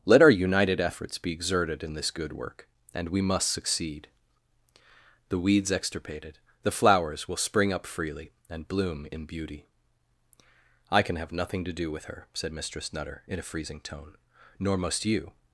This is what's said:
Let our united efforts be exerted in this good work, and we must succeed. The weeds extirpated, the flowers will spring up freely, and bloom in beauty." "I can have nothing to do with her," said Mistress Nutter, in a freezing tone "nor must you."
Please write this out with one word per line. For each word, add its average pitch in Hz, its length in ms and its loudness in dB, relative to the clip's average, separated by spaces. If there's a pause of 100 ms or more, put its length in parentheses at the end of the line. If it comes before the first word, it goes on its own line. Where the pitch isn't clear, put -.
Let 120 200 10
our 160 80 12
united 92 500 4
efforts - 380 -4
be 87 120 -4
exerted 85 520 -2
in 76 100 -8
this 76 160 -4
good 78 240 -6
work, - 340 -12 (240)
and 85 180 -6
we 95 120 2
must 95 300 2
succeed. - 560 -4 (1200)
The 95 80 0
weeds 98 340 4
extirpated, 78 680 -6 (240)
the - 80 2
flowers 90 560 4
will 87 100 -6
spring 101 340 2
up 90 140 -4
freely, 78 460 -8 (180)
and 80 180 -10
bloom 90 440 -4
in 78 160 -10
beauty." 76 400 -10 (1200)
"I 104 140 4
can 87 140 -4
have 82 140 -8
nothing 87 340 -4
to 87 80 -6
do 82 180 -6
with 78 140 -10
her," - 280 -14
said - 180 -6
Mistress 78 440 -10
Nutter, 73 340 -10
in 95 100 -6
a 82 100 -10
freezing 78 340 -8
tone 76 340 -14 (420)
"nor 98 200 0
must 87 260 -2
you." 107 300 -2 (200)